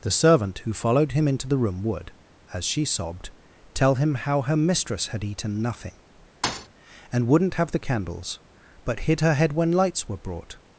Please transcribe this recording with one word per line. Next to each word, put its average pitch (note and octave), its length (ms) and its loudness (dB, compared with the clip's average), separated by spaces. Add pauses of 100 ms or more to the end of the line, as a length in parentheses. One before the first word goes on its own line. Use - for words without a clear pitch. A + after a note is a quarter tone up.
The G#2 100 -2
servant C3 480 4
who A2 140 -4
followed C3 380 2
him D3+ 160 2
into C3+ 200 -2
the C#3 100 2
room G2 260 0
would, G#2 300 -6 (400)
as F2+ 120 -6
she D3+ 200 -2
sobbed, F2 460 -6 (420)
tell C3+ 220 4
him D3 200 2
how C#3+ 260 0
her C#3+ 160 0
mistress D#3 500 0
had G#2 160 -4
eaten G#2 380 -4
nothing, A2+ 320 -6 (1160)
and B2 160 2
wouldn't E3 280 4
have E3+ 180 0
the E3 80 -2
candles, E2+ 600 -4 (440)
but A#2+ 160 -4
hid D#3+ 200 0
her D#3 140 4
head D3 180 2
when E3 200 0
lights F#3 360 0
were G2+ 80 -6
brought. E2+ 420 -12 (200)